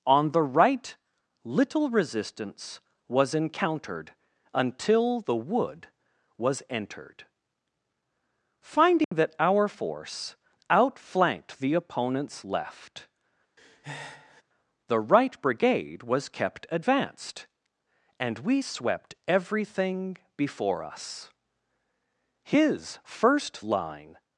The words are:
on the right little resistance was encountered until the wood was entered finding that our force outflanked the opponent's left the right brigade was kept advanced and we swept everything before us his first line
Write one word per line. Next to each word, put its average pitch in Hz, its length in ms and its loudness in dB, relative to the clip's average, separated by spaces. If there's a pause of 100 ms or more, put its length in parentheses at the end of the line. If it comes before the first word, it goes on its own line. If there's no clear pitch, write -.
on 143 260 4
the 165 100 2
right 160 540 2 (480)
little 269 460 0
resistance 117 880 -4 (280)
was 131 280 0
encountered 156 760 -4 (400)
until 220 680 0
the 131 160 -2
wood 147 540 -4 (480)
was 127 320 -2
entered 95 560 -10 (1400)
finding 320 540 2
that 156 240 2
our 202 280 4
force - 680 -10 (320)
outflanked 185 920 2
the 135 140 0
opponent's 131 720 -4
left - 640 -8 (1800)
the 113 120 2
right 214 420 4
brigade 117 600 0
was 123 260 -2
kept - 400 -4
advanced - 800 -2 (680)
and 117 220 -4
we 196 220 0
swept 117 560 -4 (120)
everything 190 920 -2 (180)
before 101 460 -2
us - 480 -14 (1120)
his 240 600 0
first - 580 0
line 82 560 -4 (180)